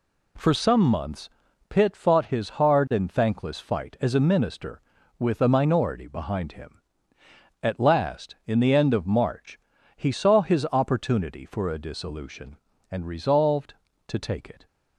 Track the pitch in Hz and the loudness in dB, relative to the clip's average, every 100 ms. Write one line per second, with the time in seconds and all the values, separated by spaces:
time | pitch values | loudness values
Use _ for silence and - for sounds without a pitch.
0 | _ _ _ - 160 151 - 240 160 95 | _ _ _ -2 0 2 2 4 4 2
1 | 71 - - _ _ _ _ - 208 - | -2 -12 -16 _ _ _ _ 2 2 2
2 | - 165 - 123 107 - 151 143 139 110 | 2 2 2 -4 -4 0 4 4 2 0
3 | 92 - 113 101 80 76 - 104 65 - | 0 0 0 -2 -8 -12 -6 -6 -6 -4
4 | 127 131 147 190 101 - - - _ _ | 0 2 2 2 0 -6 -14 -14 _ _
5 | _ _ 120 110 123 131 147 170 101 62 | _ _ -4 2 2 4 2 2 0 -6
6 | 71 71 82 98 80 - - _ _ _ | -10 -10 -6 -4 -6 -10 -20 _ _ _
7 | _ _ _ - _ _ 113 107 123 131 | _ _ _ -20 _ _ -6 0 2 2
8 | 80 - - - - 113 123 143 147 113 | -2 -10 -20 -18 -2 2 4 4 2 0
9 | 90 110 101 - - - _ _ _ _ | 0 0 0 -4 -18 -20 _ _ _ _
10 | 143 - 196 214 170 165 143 131 - 127 | -6 0 4 4 4 -2 0 -2 0 -2
11 | - 117 80 69 65 - 92 78 76 71 | 0 -2 -2 -10 -10 -6 -4 -4 -8 -10
12 | 82 76 69 - 69 71 _ _ _ 92 | -10 -10 -12 -16 -18 -20 _ _ _ -8
13 | 85 85 80 143 151 147 - _ _ _ | -8 -6 0 2 2 -2 -6 _ _ _
14 | - - - 101 - - _ _ _ | -8 -8 -6 -8 -8 -20 _ _ _